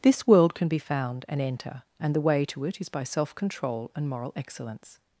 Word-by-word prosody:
This 265 Hz, 0 st, +6 dB
world 175 Hz, -8 st, +8 dB
can 175 Hz, -, 0 dB
be 160 Hz, -1 st, 0 dB
found 135 Hz, -4 st, -4 dB
and 145 Hz, -, -3 dB
enter, 130 Hz, 0 st, -5 dB, 0.2 s
and 150 Hz, 0 st, -1 dB
the 155 Hz, -, +2 dB
way 150 Hz, -2 st, +3 dB
to 140 Hz, -1 st, -7 dB
it 190 Hz, +5 st, -5 dB
is 185 Hz, -, -7 dB
by 140 Hz, -5 st, -5 dB
self 150 Hz, +3 st, -3 dB
control 130 Hz, -, -4 dB
and 150 Hz, -1 st, -3 dB
moral 125 Hz, 0 st, -7 dB
excellence. 115 Hz, -5 st, -11 dB
145 Hz, 220 wpm, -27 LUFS, 130-160 Hz, 0.2 s, world